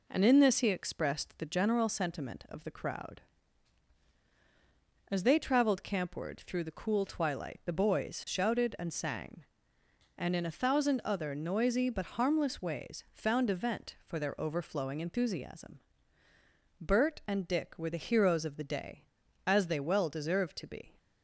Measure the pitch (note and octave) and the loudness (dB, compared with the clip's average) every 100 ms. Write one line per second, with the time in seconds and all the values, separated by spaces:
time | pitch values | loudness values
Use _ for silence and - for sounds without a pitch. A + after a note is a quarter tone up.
0 | _ F3+ G3+ C#4 C#4 B3 A3+ F#3+ - - | _ 4 8 10 8 6 0 0 -6 -2
1 | D3+ D3 - - D#3 F3+ G#3 A#3 A3+ - | -2 -2 -8 -10 -4 0 2 2 0 0
2 | F3+ E3 C3 - - D#3+ D#3 - D3 - | -4 -4 -8 -10 -12 -10 -10 -6 -6 -6
3 | - - - _ _ _ _ _ _ _ | -10 -14 -20 _ _ _ _ _ _ _
4 | _ _ _ _ _ _ _ _ _ _ | _ _ _ _ _ _ _ _ _ _
5 | _ G3 G3 D4+ - B3+ A3 F#3+ - G3 | _ 0 4 4 4 2 4 0 -2 -2
6 | F3+ - D#2+ - - F3+ D#3+ - - G#3 | -2 -6 -8 -10 -6 -6 -6 -6 -2 0
7 | G3 - D#3+ C3+ - - - E3 G#3 D#3+ | -2 -2 -2 -2 -8 -8 -6 0 2 2
8 | E2 - - - G3+ A#3 A#3+ - F3 - | -2 -8 -6 0 0 2 0 -2 -6 -4
9 | D#3 A2 C2+ - - _ _ _ _ _ | -4 -4 -8 -16 -20 _ _ _ _ _
10 | _ - F3 F3+ E3+ - B3+ D4 C#4+ C4+ | _ -4 -2 0 -2 -2 2 2 2 0
11 | - F#3+ D3+ C#3+ E3 G3+ B3 A#3+ B3+ A3 | -2 -2 -2 -4 -2 2 2 2 0 -2
12 | F3+ - C4 D#4 C#4+ - F3 C#3 - - | -6 -2 2 2 0 -2 -4 -4 -8 -14
13 | - - A3 B3 A#3+ F3 A#3 G#3 - - | -18 -4 0 2 2 0 -2 -4 -8 -20
14 | _ D#3+ C#3+ - D#3 E3 - D#3 C3+ D3 | _ -4 -4 -2 -2 -2 -4 -4 -4 -4
15 | E3+ - A#3+ F3 - - - - _ _ | -4 0 0 -2 -6 -12 -16 -18 _ _
16 | _ _ _ _ _ _ _ _ D#3+ G3+ | _ _ _ _ _ _ _ _ 4 4
17 | D#4 - - G3 F3 F3 - - E3 D#3+ | 4 0 -4 -4 0 -2 -2 -6 -4 -4
18 | - A#3 G3 E3 D#3 C#3+ C#3+ C#3+ - - | 2 4 6 4 -2 -6 -6 -6 -6 -16
19 | _ _ _ _ - G3+ F3 D3+ C#3+ G3+ | _ _ _ _ 2 2 2 -2 2 0
20 | E3 D#3 D3 F#3+ F3 - - - - _ | 0 -2 -2 0 -2 -6 -10 -12 -12 _
21 | _ _ | _ _